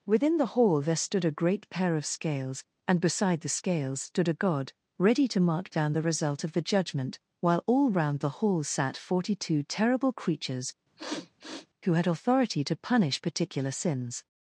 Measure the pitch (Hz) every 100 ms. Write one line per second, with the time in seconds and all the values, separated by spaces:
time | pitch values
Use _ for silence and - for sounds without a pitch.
0 | - 214 294 330 233 240 226 151 147 160
1 | - 202 165 147 165 202 - 170 180 156
2 | 147 - 165 143 131 135 - _ - 180
3 | 175 - 196 165 151 - 196 170 135 135
4 | - - 170 156 196 147 131 _ _ -
5 | 185 247 262 202 175 160 185 165 151 151
6 | 165 156 151 143 165 175 160 202 175 139
7 | 131 - _ _ 175 170 - 254 277 185
8 | 151 143 147 - 214 175 143 - 135 143
9 | - 180 180 202 - 151 143 - 226 254
10 | 269 - - 151 - 127 131 - _ _
11 | - - - _ - - - _ - 165
12 | 175 160 - 262 240 151 139 160 - 240
13 | 156 - 170 - 165 147 135 - 170 131
14 | 120 - _ _